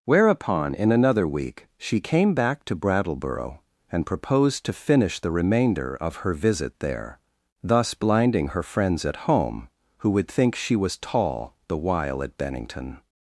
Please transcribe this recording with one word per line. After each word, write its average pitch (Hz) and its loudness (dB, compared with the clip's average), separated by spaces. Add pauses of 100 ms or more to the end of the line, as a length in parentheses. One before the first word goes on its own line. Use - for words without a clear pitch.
Whereupon, 123 2
in 107 2
another 117 4
week, 69 -6 (100)
she - -2
came 190 2
back 135 -2
to 107 -4
Brattleboro 71 -2 (300)
and 85 0
proposed 135 0
to 104 -4
finish 127 2
the 87 -4
remainder 87 0
of 82 -6
her 92 -4
visit 80 -2
there, 58 -6 (440)
thus 117 2
blinding 107 2
her 85 -4
friends 92 0
at - -4
home 64 0 (300)
who 113 0
would 98 2
think 123 2
she - -2
was 95 -2
tall 69 -4 (140)
the 85 -4
while 76 -2
at 64 -8
Bennington. 65 -8 (260)